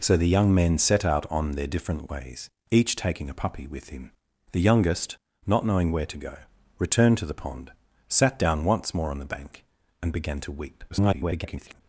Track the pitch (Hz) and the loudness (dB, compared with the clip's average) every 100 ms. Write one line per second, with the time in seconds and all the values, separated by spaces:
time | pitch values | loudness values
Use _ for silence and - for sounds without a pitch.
0 | - 90 87 95 101 95 85 80 - 104 | 4 4 4 4 6 6 4 2 2 2
1 | 87 73 - 78 76 71 71 82 - 78 | 2 0 -2 -4 -2 -4 -4 -6 -4 -6
2 | - 71 64 62 - _ _ 117 117 - | -6 -12 -12 -16 -18 _ _ 2 2 -2
3 | 90 80 71 - - - 69 71 - 65 | -4 -4 -8 -6 -8 -8 -12 -12 -12 -14
4 | 62 _ _ _ _ 90 95 117 87 85 | -14 _ _ _ _ 2 4 6 4 0
5 | - - _ _ - 107 110 95 85 80 | -6 -12 _ _ -2 0 2 2 2 0
6 | 76 73 69 - - _ _ _ 90 - | -4 -8 -12 -14 -20 _ _ _ 0 4
7 | 117 113 76 - 67 64 65 - _ _ | 6 4 0 -6 -8 -10 -16 -20 _ _
8 | _ - 131 - 87 78 82 107 - 87 | _ 2 2 2 0 2 2 0 0 -4
9 | 78 69 69 69 69 - _ _ _ _ | -4 -6 -8 -10 -12 -18 _ _ _ _
10 | 82 78 76 71 - 71 78 _ - 90 | -4 -4 -4 -6 -8 -10 -12 _ -6 2
11 | 101 92 85 80 - - - - | 2 2 -2 -4 -6 -10 -12 -20